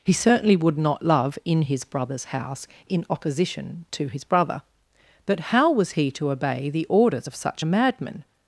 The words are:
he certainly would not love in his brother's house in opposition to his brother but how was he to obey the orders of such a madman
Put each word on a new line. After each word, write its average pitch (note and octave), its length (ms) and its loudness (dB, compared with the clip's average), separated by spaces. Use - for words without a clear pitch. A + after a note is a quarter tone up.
he F#3+ 100 2
certainly G#3+ 420 4
would D#3+ 220 2
not D3+ 280 0
love C#3+ 400 2
in D#3+ 180 2
his C#3 240 -2
brother's B2+ 400 -6
house C3 420 -8
in F3 220 0
opposition E3 840 -4
to D3 140 -6
his - 180 -10
brother F3 380 0
but G3 140 0
how C4 300 2
was G#3+ 220 0
he C#3+ 200 0
to D3 180 -4
obey C3+ 400 -4
the D#3+ 160 -2
orders G#3 420 2
of C3+ 80 -12
such - 300 -6
a D#3 40 -2
madman F#3+ 580 -2